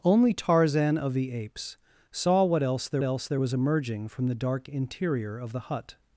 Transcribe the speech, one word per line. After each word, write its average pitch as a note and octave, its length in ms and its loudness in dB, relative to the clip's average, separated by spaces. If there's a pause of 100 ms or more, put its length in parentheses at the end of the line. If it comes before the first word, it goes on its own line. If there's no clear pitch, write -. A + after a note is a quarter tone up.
Only A3+ 300 6
Tarzan D#3 640 2
of C#3 160 -2
the C3 180 -2
Apes - 460 -10 (340)
saw F#3 320 2
what E3 200 2
else C3 260 -2
there C#3 140 0
else C3 260 -4
there C#3 140 0
was B2+ 140 0
emerging B2+ 540 -2
from B2+ 200 -4
the B2+ 60 -2
dark B2+ 340 -4
interior C3 720 -4
of A#2+ 140 -10
the B2 80 -6
hut. - 360 -8 (200)